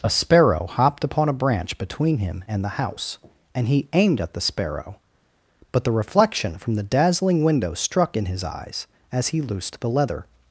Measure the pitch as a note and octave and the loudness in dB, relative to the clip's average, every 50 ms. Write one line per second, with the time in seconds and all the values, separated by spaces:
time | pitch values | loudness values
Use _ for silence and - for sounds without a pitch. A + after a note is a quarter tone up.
0 | - - - - - - E3 E3+ D#3+ A#2 E2+ D#2 F2+ - - - B2+ C#3+ - - | 0 0 0 0 4 6 8 8 8 6 4 2 -2 -4 0 2 2 2 2 0
1 | - C#3+ - D#3 D#3 D3+ C#3 C3 C#3 C3+ A#2+ F#2+ B2+ - - _ A2+ - - - | -6 -2 0 0 0 0 0 0 2 2 2 0 -2 -6 -6 _ -8 -8 -4 -2
2 | D3+ D#3+ D#3 A#2 G2+ F2+ E2+ F2+ F#2 - G#2+ G2 F#2+ G#2 - - C3+ - - - | 0 0 2 0 -2 -2 -4 -6 -6 -4 -4 -4 -4 -4 -4 -4 -4 -4 -4 -8
3 | - - - _ - - _ _ _ _ _ B2+ A#2+ A2 C#3+ C#3 - - - F3 | -10 -10 -10 _ -18 -20 _ _ _ _ _ -4 0 2 2 0 0 2 2 2
4 | G#3 G#3 D#3 G#2 F2 - - F2 - - - - - D2 D2 D2 - - G2 _ | 4 4 2 0 -2 -4 -4 -6 -6 -4 -4 -4 -4 -4 -4 -6 -8 -10 -16 _
5 | _ _ _ _ _ _ _ _ _ _ _ _ - _ - B2+ - A#2+ A2+ A2 | _ _ _ _ _ _ _ _ _ _ _ _ -18 _ -2 0 0 2 0 0
6 | G#2 - - G3+ A3 G#3+ - - - G2 D#2+ F2+ - A#2 A2 G#2 G2+ G2+ C3 C3 | -2 2 4 4 4 4 2 -6 -6 -6 -6 -6 -6 -4 -4 -4 -2 0 2 2
7 | D#3 F3+ F3 - F#3 F#3+ F3+ D#3+ D3+ D#3+ D#3 C3+ F#2+ E2+ E2 - - - - F#3 | 4 2 2 0 0 0 2 2 2 2 2 2 0 -2 -4 -6 -6 -2 0 0
8 | F3 - - A2+ G#2+ F2+ F#2 F2+ F2 D2+ - - - - - - - _ _ _ | 0 0 0 -4 -2 -2 -4 -6 -6 -8 -8 -10 -12 -12 -12 -14 -14 _ _ _
9 | _ _ - B2+ B2 - - D#3+ D3 A#2 G#2 F#2+ - - - - - A#2 A#2 C#3+ | _ _ -4 -4 -2 -2 -2 -4 -2 -2 -6 -6 -6 -10 -10 -6 -4 0 2 2
10 | D3 A#2 - - F2+ _ _ _ _ _ | 0 0 -2 -8 -10 _ _ _ _ _